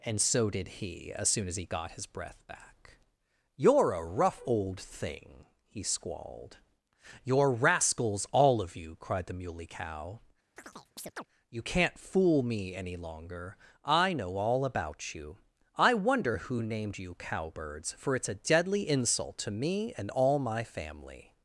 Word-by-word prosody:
And 115 -3 -4
so 110 +1 +5
did 95 -3 -5
he - - -11
as - - +2
soon 105 -5 +4
as 90 +1 -5
he 90 - -7
got 80 0 -6
his - - -9
breath - - -13
back. - - -20 0.6
"You're - - +6
a 80 - -5
rough 135 - +1
old 100 -6 -1
thing!" - - -11 0.2
he - - -12
squalled. - - -5 0.7
"You're 135 +2 +4
rascals 120 - +3
all 135 -5 +6
of 90 -3 -9
you!" 80 -2 -13
cried - - -5
the - - -9
Muley 85 -2 -11
Cow. 80 +8 -10 1.3
"You 115 -1 -9
can't 175 +6 +1
fool 175 -7 +4
me 105 -7 -4
any 90 -1 -8
longer. 85 +3 -12 0.3
I 170 +6 +4
know 95 - -5
all 120 +6 +1
about 135 - -4
you. 75 -1 -14 0.4
I 245 - +7
wonder 245 +5 +1
who 120 -3 -5
named 110 -3 -5
you 90 -2 -12
cowbirds, 80 0 -7
for 135 -2 -2
it's 125 - -3
a 100 +1 -7
deadly 185 - +3
insult 130 -6 +1
to 120 - -4
me 175 - -3
and 100 0 -7
all 135 +2 +4
my 115 -4 -3
family." 75 -9 -13
110 Hz, 155 wpm, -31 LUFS, 90-135 Hz, 1.3 s, I